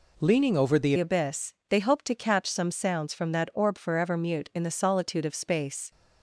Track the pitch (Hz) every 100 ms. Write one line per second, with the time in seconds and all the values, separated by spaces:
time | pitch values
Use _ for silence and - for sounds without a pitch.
0 | _ _ 156 247 277 165 135 151 143 139
1 | 165 185 143 147 - _ _ 202 202 294
2 | - 233 226 196 - - 175 - 196 170
3 | 151 - 165 165 165 - 208 185 - 165
4 | 175 170 170 160 - 170 170 - 190 190
5 | 175 170 151 - - 165 139 - - _
6 | _ _